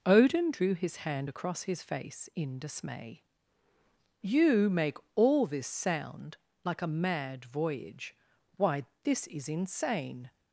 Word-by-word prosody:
Odin 270 Hz, -, +8 dB
drew 195 Hz, -9 st, +1 dB
his 175 Hz, -2 st, -4 dB
hand 140 Hz, -3 st, -4 dB
across 175 Hz, +5 st, -5 dB
his 185 Hz, -5 st, -4 dB
face -, -, -7 dB
in 135 Hz, -6 st, -4 dB
dismay. 140 Hz, -1 st, -9 dB, 1.0 s
"You 230 Hz, -2 st, +5 dB
make 160 Hz, -6 st, +1 dB, 0.2 s
all 255 Hz, +4 st, +7 dB
this 140 Hz, -, -5 dB
sound -, -, -4 dB, 0.3 s
like 175 Hz, -1 st, -3 dB
a 175 Hz, -, -2 dB
mad 155 Hz, -6 st, -2 dB
voyage. 145 Hz, +1 st, -5 dB, 0.4 s
Why, 140 Hz, 0 st, +1 dB, 0.2 s
this 280 Hz, -4 st, 0 dB
is 150 Hz, -5 st, -9 dB
insane!" 155 Hz, -7 st, -3 dB
170 Hz, 125 wpm, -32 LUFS, 140-205 Hz, 1.0 s, Odin